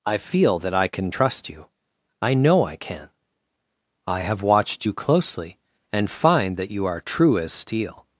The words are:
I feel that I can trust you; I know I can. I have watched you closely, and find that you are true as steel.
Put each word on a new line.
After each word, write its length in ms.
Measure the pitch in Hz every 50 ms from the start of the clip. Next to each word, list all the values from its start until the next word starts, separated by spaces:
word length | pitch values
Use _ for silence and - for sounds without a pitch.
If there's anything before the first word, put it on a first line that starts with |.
| _
I 140 | 104 107
feel 400 | 104 - - - 185 190 120 92
that 160 | 85 87 92 92
I 140 | 92 95
can 240 | 92 - - 95 90
trust 400 | - - 131 131 - - - -
you; 180 | 78 78 - _ _ _ _ _ _ _ _ _ _ _
I 100 | 101 117
know 320 | 135 131 135 151 180 185 120
I 120 | 80 78
can. 320 | - - - 90 76 69 - _ _ _ _ _ _ _ _ _ _ _ _ _ _ _ _ _ _ _
I 140 | 90 90 92
have 220 | 90 92 110 95
watched 440 | 98 101 104 104 101 - - - -
you 80 | 107
closely, 680 | 95 - - - 151 180 170 - - - 82 85 - _ _ _ _ _ _ _
and 200 | - 104 104 95
find 480 | - - - 160 175 147 101 95 92
that 120 | 90 92 -
you 140 | 104 101 95
are 160 | 92 85 -
true 380 | _ - - - 165 151 117
as 160 | 90 82 82 -
steel. 520 | - - - 113 113 107 87 - - _ _ _